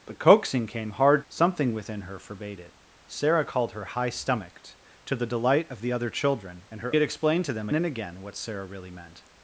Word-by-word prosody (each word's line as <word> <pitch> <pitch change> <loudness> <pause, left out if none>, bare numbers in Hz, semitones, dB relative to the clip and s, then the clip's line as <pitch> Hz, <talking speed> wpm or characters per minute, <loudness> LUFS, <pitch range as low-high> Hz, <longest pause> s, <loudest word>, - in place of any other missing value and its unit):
But - - -13
coaxing 120 -4 +6
came 110 0 -7
hard; 140 +6 +5
something 165 -8 +1
within 110 -1 -7
her 95 +1 -11
forbade 105 0 -12
it. 90 0 -18 0.3
Sarah 155 +1 +1
called 125 -2 -2
her 105 -1 -9
"high 125 +7 -2
stomached", 110 -8 -5 0.3
to 135 - -2
the 120 -1 -3
delight 125 +7 +1
of 125 -5 -12
the 125 +1 -2
other 120 -1 -2
children 100 -11 -2
and 110 - -12
her 125 +5 -2
had 155 - +5
explained 155 +4 +1
to 140 - -3
them 110 -2 -6
and 160 +3 +1
again 110 - -6
what 100 +1 -13
Sarah 100 -4 -7
really 95 -1 -13
meant. 85 -2 -17
115 Hz, 210 wpm, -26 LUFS, 100-135 Hz, 0.3 s, coaxing